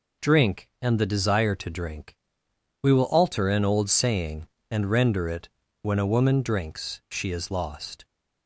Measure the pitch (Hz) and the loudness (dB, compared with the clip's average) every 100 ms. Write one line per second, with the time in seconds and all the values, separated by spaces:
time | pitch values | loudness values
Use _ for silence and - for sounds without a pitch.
0 | _ _ - 156 113 87 - _ 123 113 | _ _ 2 4 4 0 -12 _ 0 2
1 | 101 101 95 104 110 95 - 82 82 76 | 2 0 2 2 2 -2 -6 -6 -6 -8
2 | - _ _ _ _ _ _ _ 139 131 | -16 _ _ _ _ _ _ _ 2 4
3 | 127 160 180 - 98 104 101 104 101 - | 4 2 2 0 0 2 2 0 0 0
4 | 127 101 80 78 80 _ _ 110 101 113 | 0 -2 -4 -8 -12 _ _ -4 0 2
5 | 123 98 85 85 - _ _ _ 104 101 | 2 2 -2 -6 -10 _ _ _ -2 0
6 | 98 113 131 135 120 104 80 - - - | 2 2 4 2 0 -4 -4 -10 -14 -14
7 | _ - 98 87 - 92 78 78 - - | _ -8 -4 -6 -4 -4 -4 -8 -16 -16
8 | - _ _ _ | -20 _ _ _